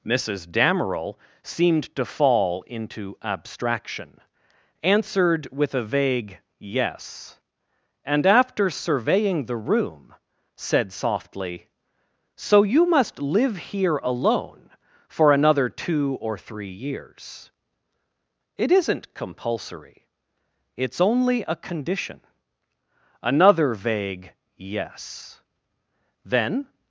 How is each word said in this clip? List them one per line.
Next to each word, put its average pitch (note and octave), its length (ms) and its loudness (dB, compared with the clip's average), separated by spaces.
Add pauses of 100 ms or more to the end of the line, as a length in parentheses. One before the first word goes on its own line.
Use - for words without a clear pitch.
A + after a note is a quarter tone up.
Missus G#2 440 -4
Damerel G#2 680 0 (280)
seemed E3 520 0
to C3 100 -2
fall G2+ 580 2
into G#2+ 600 -10
abstraction, G#2+ 960 -6 (640)
answered F3+ 680 2
with C#3 240 -2
a B2 80 0
vague B2+ 560 -2 (180)
'Yes,' G#2 800 -6 (640)
and D3 220 0
after G#3 460 4
surveying D#3+ 720 0
the A#2 120 -4
room, G#2+ 580 -4 (400)
said A#2 360 0
softly: F#2+ 760 -6 (680)
'So G#3 280 6
you C4+ 240 4
must D#4 320 2
live F#3 520 0
here F#3 260 0
alone B2 760 -2 (360)
for D3+ 240 6
another C#3+ 380 4
two C#3+ 500 -2
or A2 180 -4
three G#2 340 -10
years?' F#2+ 800 -12 (1040)
'It B3 140 0
isn't B3+ 420 0
compulsory: F2+ 960 -6 (680)
it's B2+ 260 -4
only B3 460 2
a E3 80 -2
condition. D#3+ 680 -6 (1000)
Another D3+ 540 4
vague G2 580 -4 (220)
'Yes.' - 840 -10 (840)
Then B2 420 0 (220)